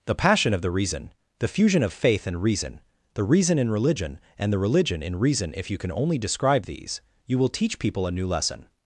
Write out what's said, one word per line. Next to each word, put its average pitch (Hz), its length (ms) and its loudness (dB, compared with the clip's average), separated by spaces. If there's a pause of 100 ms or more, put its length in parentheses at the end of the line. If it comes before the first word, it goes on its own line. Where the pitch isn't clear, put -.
The 110 80 0
passion 190 400 4
of 87 80 -4
the 90 80 0
reason, 87 400 -2 (260)
the 117 100 -2
fusion 190 360 4
of 98 100 -2
faith 113 320 2
and 87 160 -4
reason, 92 380 0 (340)
the 107 100 -2
reason 165 360 4
in 120 100 0
religion 104 500 -2 (160)
and 104 160 -2
the 104 60 2
religion 101 460 0
in 90 160 -6
reason 110 360 0
if - 140 -8
you 98 80 -4
can 90 140 -6
only 143 260 -2
describe 127 480 0
these, - 360 -12 (260)
you 127 100 0
will 127 120 2
teach 220 280 -2
people 98 300 -2
a 87 40 -2
new 92 140 -2
lesson. 80 400 -4 (200)